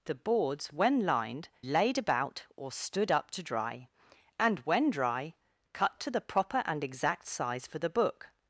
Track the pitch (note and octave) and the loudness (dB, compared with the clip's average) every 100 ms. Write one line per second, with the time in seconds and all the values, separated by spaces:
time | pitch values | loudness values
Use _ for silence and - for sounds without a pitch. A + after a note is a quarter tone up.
0 | - C3+ - A#3 C#3+ C#3+ - D3 A3 C#4 | -8 -6 0 2 2 -2 -8 0 2 4
1 | F3+ B2+ A2+ B2+ - _ B2+ D3+ A3+ C4+ | 4 2 0 -8 -12 _ 0 2 4 2
2 | G#3+ B2+ C#3 - - - C3+ - - F#3+ | 2 2 0 -6 -18 -12 -10 -8 -4 -2
3 | G#3 D3+ - - E3 A2+ A2+ A#2+ B2 _ | 2 2 0 -12 -4 -4 -4 -8 -16 _
4 | - - _ - A#3 F3+ C#3+ F#3 D4+ E3 | -20 -20 _ 0 2 2 2 4 4 2
5 | B2+ A#2+ D3+ - _ _ _ - - - | 0 0 -6 -14 _ _ _ -2 -2 -2
6 | - A#3 - G3 F#3+ C4 - D3+ C#3 C3 | -4 -4 0 0 2 -2 0 -2 -4 0
7 | D3 - - - B2+ B2 - D#3 E3+ A3 | -2 -2 -8 -6 -4 -4 -8 -6 -2 2
8 | G3+ - - _ | 0 -2 -20 _